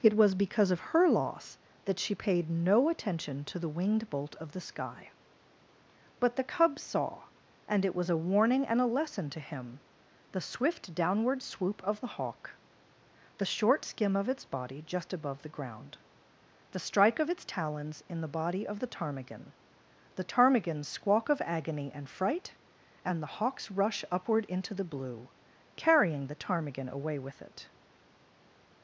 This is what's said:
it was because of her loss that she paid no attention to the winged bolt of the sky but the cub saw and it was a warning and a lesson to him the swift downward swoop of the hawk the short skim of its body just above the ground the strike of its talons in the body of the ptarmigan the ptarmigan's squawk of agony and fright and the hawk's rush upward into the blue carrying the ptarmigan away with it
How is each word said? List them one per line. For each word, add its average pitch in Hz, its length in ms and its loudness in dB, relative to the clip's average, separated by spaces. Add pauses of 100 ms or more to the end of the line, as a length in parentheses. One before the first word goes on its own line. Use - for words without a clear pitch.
it 214 140 8
was 208 160 6
because 190 380 2
of 175 80 0
her 349 300 4
loss 143 480 0 (280)
that 190 140 0
she - 160 -2
paid 175 340 0
no 185 400 4
attention 160 560 -4
to - 140 -6
the 165 100 -2
winged 202 400 0
bolt 143 280 -4
of 156 160 -10
the 180 80 -6
sky 120 480 -8 (1080)
but 240 160 2
the 262 80 -2
cub 294 360 2
saw - 460 -4 (420)
and 196 180 2
it 185 100 -2
was 175 140 0
a 170 80 2
warning 208 480 4
and 240 160 2
a 254 40 2
lesson 233 460 -2
to - 80 -8
him 127 400 -8 (520)
the 185 100 -4
swift - 540 -4
downward 220 460 0
swoop - 420 -4
of 208 160 0
the - 160 -8
hawk - 400 -6 (800)
the 196 80 -2
short 220 400 2
skim 196 300 0
of 196 140 0
its 269 160 -4
body 131 360 -6
just 175 320 -4
above 147 280 -4
the 156 80 -10
ground 139 480 -10 (760)
the 185 80 -4
strike 202 400 4
of 302 100 2
its 349 160 -4
talons 151 640 -4
in 165 120 -4
the 160 60 -4
body 165 380 -2
of 208 140 -6
the 240 80 -2
ptarmigan 139 680 -6 (600)
the 190 80 -2
ptarmigan's 185 640 4
squawk 214 420 2
of 294 120 2
agony 151 520 -2
and 143 160 -8
fright 233 440 -2 (500)
and 175 180 0
the 151 120 -8
hawk's - 360 -4
rush 196 420 0
upward 214 340 2
into 185 280 -4
the 190 120 -4
blue 131 440 -8 (460)
carrying 175 520 4
the 147 80 -6
ptarmigan 151 540 -4
away 143 300 -4
with 135 220 -10
it - 300 -18 (1120)